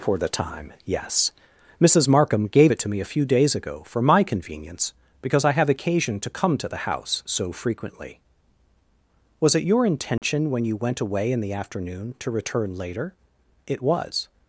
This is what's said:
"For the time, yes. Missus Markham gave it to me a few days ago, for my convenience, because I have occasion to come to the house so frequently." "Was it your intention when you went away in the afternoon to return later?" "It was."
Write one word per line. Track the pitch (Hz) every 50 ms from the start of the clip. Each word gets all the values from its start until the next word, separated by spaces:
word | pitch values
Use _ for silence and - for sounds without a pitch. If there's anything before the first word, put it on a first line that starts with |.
"For | - 120 98
the | 82 87 80
time, | - - - 82 80 76 76 71 - _ _
yes. | - 90 - - - - - - - _ _ _ _ _ _ _ - - _
Missus | 165 170 - 175 131
Markham | 135 135 139 151 - - 107 104
gave | 101 - 139 151 160
it | 117 -
to | - 104
me | 104 98
a | 90 -
few | - 151 143
days | 131 135 120 143 143 -
ago, | 98 - - 73 76
for | - - - 117
my | 120 143 165 202
convenience, | 202 - - 95 82 - 78 76 78 80 87 85 - - _ _ _ _ _ _ -
because | 131 151 143 135
I | 147 127
have | 151 151 139
occasion | 135 - - 170 170 175 - - 104 98
to | - -
come | - - - 190 151 113
to | -
the | - - - -
house | - 80 64 - - - - -
so | - - - 98 90 82
frequently." | - - 120 110 - - - - - 73 67 67 _ _ _ _ _ _ _ _ _ _ _ _ _ _ _ _ _ _ _ _ _ _ _ _ _
"Was | 160 151 -
it | 165 147
your | 170 208 247 247
intention | 214 160 135 - - 123 110 - - - 147 156 151
when | 127 120 117
you | 113 110
went | 104 120 120 123 -
away | 123 101 101 98 104 123
in | 127 120
the | 107 98 101
afternoon | 101 98 - - 104 90 90 90 92 101 120 123 _
to | - 135
return | 113 110 - - - 123 110 95 92
later?" | 92 92 90 87 110 143 185 _ _ _ _ _ _ _ _ _ _ _
"It | - 139 -
was." | 127 135 170 - - - - - - _ _ _ _